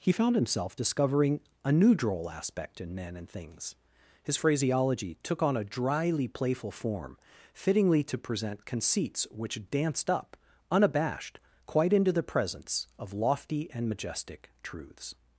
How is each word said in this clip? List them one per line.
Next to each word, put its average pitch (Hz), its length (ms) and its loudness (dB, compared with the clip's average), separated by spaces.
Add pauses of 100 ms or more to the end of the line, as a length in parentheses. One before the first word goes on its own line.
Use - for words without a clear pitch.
He 185 80 4
found 240 240 2
himself 110 400 0
discovering 143 680 0 (240)
a 139 80 4
new 196 200 8
droll 95 360 0
aspect 80 500 -10
in 90 160 -8
men 87 220 -8
and 85 120 -12
things; 82 460 -12 (480)
his 147 140 -2
phraseology 131 840 2
took - 200 -2
on 139 140 2
a 107 80 -2
dryly 143 640 -2
playful 123 420 -4
form, 87 460 -6 (360)
fittingly 185 520 4
to - 120 -4
present 107 480 -6
conceits - 640 -2
which 107 400 -8
danced 147 400 -2
up, - 280 -2 (340)
unabashed, 160 680 0 (240)
quite 165 280 4
into 196 200 6
the 165 80 2
presence 95 680 -2 (120)
of 101 120 -10
lofty 139 600 -2
and 117 160 -2
majestic 87 640 -8 (140)
truths. - 500 -14 (240)